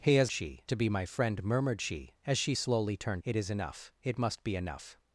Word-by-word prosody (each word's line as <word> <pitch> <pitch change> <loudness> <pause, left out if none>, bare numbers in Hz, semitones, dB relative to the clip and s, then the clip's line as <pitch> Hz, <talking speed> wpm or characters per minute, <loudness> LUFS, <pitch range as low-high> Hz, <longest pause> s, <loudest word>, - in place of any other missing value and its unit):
"He 145 -2 +8
has 135 -4 +7
she 70 -7 -4
to - - +1
be 115 -1 +3
my 95 -3 0
friend," 110 +2 0
murmured 120 0 +2
she, 70 -7 -4
as 135 -2 +3
she 140 - +3
slowly 110 -5 +2
turned. 95 -3 -4
"It 120 - -1
is 105 -1 0
enough; 100 -5 -5
it 125 -1 -1
must 115 -3 0
be 110 - -1
enough." 90 -7 -6
110 Hz, 235 wpm, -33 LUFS, 95-125 Hz, -, He